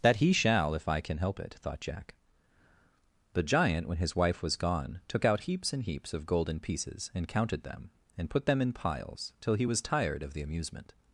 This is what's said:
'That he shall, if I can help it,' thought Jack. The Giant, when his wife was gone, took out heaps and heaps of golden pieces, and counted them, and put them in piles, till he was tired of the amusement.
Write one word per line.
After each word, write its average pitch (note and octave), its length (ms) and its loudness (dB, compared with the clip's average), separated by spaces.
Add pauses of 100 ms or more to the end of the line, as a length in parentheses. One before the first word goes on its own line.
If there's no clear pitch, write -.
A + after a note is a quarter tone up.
'That A#2+ 160 6
he E3+ 160 6
shall, G2 400 4
if D#2+ 140 -2
I D#2 140 2
can D#2 180 -4
help F#2 200 0
it,' - 160 -8
thought - 240 -6
Jack. - 360 -8 (1160)
The F2+ 100 2
Giant, F2+ 440 2
when E2+ 120 -2
his E2+ 160 0
wife F2 260 4
was D#2+ 140 -2
gone, E2+ 520 -2
took - 160 -2
out G#2+ 180 4
heaps F#3 320 -4
and C3+ 100 -4
heaps - 300 -6
of D#2 120 -6
golden E2 340 0
pieces, - 540 -6
and F2 140 -2
counted G#2+ 360 -2
them, - 280 -12 (260)
and F2 120 -4
put - 160 0
them C3+ 160 4
in B2 120 2
piles, - 680 -6
till A2+ 140 2
he A2 120 2
was A#2 180 0
tired D#2+ 400 -2
of C#2 120 -8
the D2 80 -6
amusement. D#2 520 -6 (200)